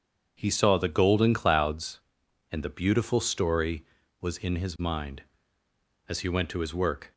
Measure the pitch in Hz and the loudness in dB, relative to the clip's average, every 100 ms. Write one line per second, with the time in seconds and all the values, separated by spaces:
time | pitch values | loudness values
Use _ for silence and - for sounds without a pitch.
0 | _ _ _ _ 104 - 110 92 92 80 | _ _ _ _ -4 2 4 4 2 4
1 | 95 104 113 110 92 78 76 78 - - | 4 6 4 2 2 2 2 -4 -10 -14
2 | _ _ _ _ _ 80 71 - 90 110 | _ _ _ _ _ -6 -6 -2 2 2
3 | 110 120 - - 87 82 80 80 _ _ | 2 -2 -2 -2 0 0 -2 -4 _ _
4 | _ _ 90 85 92 87 95 80 85 78 | _ _ -8 -4 -4 -2 -4 -4 -4 -4
5 | 73 67 - _ _ _ _ _ _ _ | -6 -12 -18 _ _ _ _ _ _ _
6 | - 101 90 90 85 90 80 87 87 76 | -10 -6 -2 -2 -2 -4 -4 -2 -2 -2
7 | - | -12